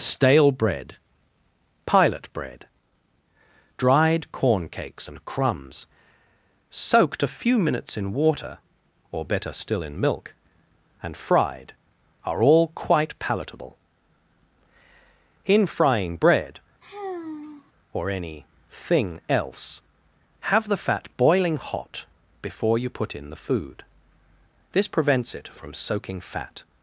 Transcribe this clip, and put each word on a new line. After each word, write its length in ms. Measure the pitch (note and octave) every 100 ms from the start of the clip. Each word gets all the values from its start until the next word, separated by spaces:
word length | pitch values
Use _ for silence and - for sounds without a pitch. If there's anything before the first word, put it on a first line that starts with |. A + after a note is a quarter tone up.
Stale 460 | - - C3 D3+ C#3+
bread, 460 | C3+ G#2+ C#2+ C#2 - _ _ _ _ _ _ _ _
pilot 420 | - G3 D3+ D2+ -
bread, 320 | - C2+ B1 - _ _ _ _ _ _ _ _ _ _ -
dried 540 | B2+ C#3 D#3+ E3 -
corn 380 | - C3 G2+ D#2+
cakes, 400 | - C#2+ - -
and 180 | D2+ -
crumbs, 640 | - C3 E2 C2+ - - _ _ _ _ _ _ _ _
soaked 540 | - - A#3 D#3+ -
a 100 | C3+
few 240 | - A3+ B3
minutes 400 | D#3+ B2+ - -
in 160 | G2
water, 460 | A2+ D#3 C#3+ - D2+ _ _ _ _ _
or 160 | E2 D2+
better 260 | G2+ D#2
still 300 | - - G2+
in 180 | D#2 D#2
milk, 360 | C3+ D#2+ - _ _ _ _ _ _ _
and 140 | F2 D#2
fried, 580 | - F3 F2 C2+ C2 _ _ _ _ _
are 200 | - E2+
all 240 | B2 D#3+ E3 -
quite 420 | - D#3+ D#3 -
palatable. 600 | - G#2+ D2+ - B1+ _ _ _ _ _ _ _ _ _ _ _ _ _ _ _ _ _ -
In 180 | G#3 F#3+
frying 500 | - D3+ A2+ F2+ E2
bread, 440 | E3 C3+ C#2+ - _ _ - G4+ G4 F4 E4 D4+ D4+ D4 _ _ _
or 160 | F#2+ F2+
any 380 | F#2+ E2+ D#2 - _ _
thing 500 | - - E3+ G2 E2 -
else, 540 | C3 C#2+ - - - _ _ _ _ _ _
have 260 | - G#3+ G#3+
the 100 | G3
fat 300 | - G#2+ - -
boiling 380 | B2+ F#3 F3+ D3+
hot 500 | - - - - - _ _ _
before 380 | G2 - A2 A#2
you 120 | B2
put 260 | - G2 D#2
in 160 | D2
the 120 | D2+
food: 400 | - B2 C#2+ C2 - _ _ _ _ _ _ _ _
this 140 | F3+ G#3
prevents 460 | - C#3+ C3 A#2
it 140 | D2 -
from 260 | - D2+
soaking 460 | - - G#2 - F#2
fat. 440 | - E2 C2 - _ _